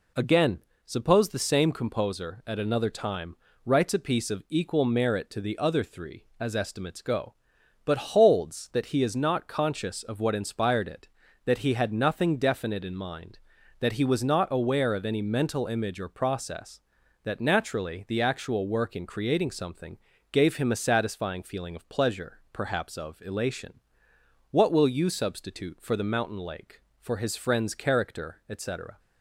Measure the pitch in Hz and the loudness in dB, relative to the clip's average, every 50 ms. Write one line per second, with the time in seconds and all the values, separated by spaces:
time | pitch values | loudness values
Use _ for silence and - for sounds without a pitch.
0 | _ _ _ - 120 120 160 170 165 131 92 - _ _ _ _ _ - - 123 | _ _ _ -4 2 4 4 6 6 4 2 -4 _ _ _ _ _ -6 -6 -4
1 | 113 - 175 208 214 - - 123 - - 147 143 156 160 - - 120 107 - 117 | 4 6 6 6 6 2 -2 -4 -2 2 4 4 4 4 2 0 -6 -4 -2 -2
2 | 104 101 95 90 90 82 95 110 - 113 110 104 104 107 113 117 113 107 - - | -2 -2 -2 -4 -8 -10 -10 -10 -10 -8 -6 -4 -2 0 0 0 0 -2 -4 -4
3 | - 107 98 90 82 85 85 _ _ _ _ _ _ 120 131 147 175 - - 185 | -6 -6 -4 -6 -8 -10 -14 _ _ _ _ _ _ 2 4 4 4 2 0 -2
4 | - - 127 117 - - 107 95 - _ 156 165 175 - - 156 135 120 117 120 | 0 0 0 0 0 -2 -6 -6 -6 _ -2 -2 -2 2 2 2 4 4 2 2
5 | 123 123 110 95 - _ - 107 101 104 107 - 143 160 160 151 104 - - 95 | 2 2 0 0 -4 _ -8 -6 -4 -4 -4 -2 -2 0 0 0 -2 -2 -8 -12
6 | 85 73 - - - _ _ - 117 117 107 110 98 - - 104 92 85 - - | -12 -12 -12 -16 -20 _ _ -6 -6 -4 -2 -2 -4 -4 -6 -10 -10 -10 -10 -10
7 | _ - 120 95 - - _ _ _ _ _ _ _ _ _ _ _ - 147 131 | _ -2 -2 -2 -2 -8 _ _ _ _ _ _ _ _ _ _ _ 0 0 0
8 | - - - 202 226 208 143 95 82 78 - - - - - 123 - - - 143 | -2 2 6 8 8 8 8 6 0 -6 -10 -14 -14 -4 -4 -4 -2 0 0 0
9 | 131 113 98 127 143 156 175 - - - - - 151 151 135 - - 92 - - | 0 2 0 0 0 0 0 -2 -6 -6 -2 0 0 0 0 -2 -6 -6 -6 -8
10 | - - 113 98 110 110 107 104 101 - - - 113 120 127 113 98 85 76 - | -10 -10 -6 -2 0 0 0 0 -4 -6 -2 0 2 2 2 2 -2 -4 -10 -14
11 | - _ _ _ _ _ _ _ _ 123 123 - - 139 123 123 120 107 107 110 | -18 _ _ _ _ _ _ _ _ 0 0 2 2 0 2 2 0 0 2 2
12 | 131 151 160 - - 170 156 127 131 131 131 - - 113 104 98 90 92 92 95 | 2 2 2 2 0 0 2 2 2 0 0 0 -4 -4 -4 -4 -6 -8 -8 -8
13 | 95 90 85 80 85 90 - - - _ _ _ _ - _ _ - 120 117 120 | -8 -8 -10 -12 -14 -16 -20 -20 -20 _ _ _ _ -20 _ _ 0 0 2 2
14 | 139 131 131 113 120 135 151 170 185 - 139 127 120 120 131 143 135 120 104 98 | 2 2 2 2 2 2 2 2 2 2 0 0 2 2 2 2 2 2 0 0
15 | 92 110 110 107 104 104 110 123 151 160 - 143 120 95 117 113 110 101 90 95 | -2 -2 -2 -2 -2 -2 0 0 0 0 0 -4 -2 -2 -2 -2 -4 -4 -6 -8
16 | 92 85 _ - 131 131 135 123 - - 82 80 - - - - _ _ _ _ | -10 -12 _ -2 -2 -2 0 -2 -6 -10 -10 -10 -12 -14 -20 -20 _ _ _ _
17 | _ _ _ _ _ 110 101 - 113 143 180 220 220 - - 110 95 85 82 98 | _ _ _ _ _ -6 -4 0 2 4 4 2 2 0 -4 -4 -4 -4 -6 -10
18 | 101 _ 113 113 117 127 139 - - - 120 104 95 98 110 113 117 - - 98 | -6 _ 0 2 2 2 0 -2 -4 -2 -2 -2 0 0 0 -2 -2 -2 -4 -10
19 | 87 - - 104 104 117 147 170 - 98 - - - 87 90 - 85 85 - - | -10 -8 -6 -4 -2 0 0 0 -2 -4 -4 -8 -10 -10 -10 -12 -14 -16 -16 -18
20 | _ _ _ _ _ _ - 139 143 160 156 - 139 120 113 - - - 117 113 | _ _ _ _ _ _ 4 4 4 4 4 2 0 0 0 0 2 2 4 4
21 | 107 110 - - 110 98 92 92 98 - - 95 87 85 85 82 _ _ - - | 2 0 -4 -4 -4 -4 -4 -6 -8 -8 -8 -8 -8 -8 -10 -12 _ _ 0 2
22 | 135 127 101 92 82 - - - _ _ - - 101 - 98 85 80 - - - | 2 2 2 -2 -10 -12 -14 -20 _ _ -8 -8 -4 -4 -4 -4 -4 -6 -8 -10
23 | 80 78 - _ 85 95 95 104 117 131 123 - - 95 - _ _ _ _ _ | -10 -10 -12 _ -10 -6 -2 0 0 -2 -2 -4 -12 -14 -18 _ _ _ _ _
24 | _ _ _ _ _ _ _ _ _ _ - 156 220 - 170 156 151 131 123 135 | _ _ _ _ _ _ _ _ _ _ 4 4 6 6 6 6 4 4 4 2
25 | 170 185 - - - 98 - - - 101 - - 98 90 - _ - - 113 101 | 0 0 0 -2 -2 -2 -4 -6 -14 -12 -10 -10 -10 -10 -10 _ -2 -2 -2 0
26 | 101 104 110 117 120 - 107 98 90 87 78 - - _ - _ _ _ _ _ | 0 0 0 -2 -2 -4 -8 -8 -8 -8 -10 -10 -14 _ -20 _ _ _ _ _
27 | _ - 120 95 117 107 - - - 127 120 117 113 104 - - - 139 135 123 | _ -4 -4 -2 -2 -4 -6 -4 0 2 2 2 2 -2 -4 -2 0 2 2 2
28 | 101 - - - 80 80 - _ _ - 107 - - 101 92 85 87 - - _ | 2 0 -6 -10 -10 -10 -12 _ _ -14 -12 -8 -6 -8 -6 -6 -8 -12 -16 _
29 | _ _ _ _ | _ _ _ _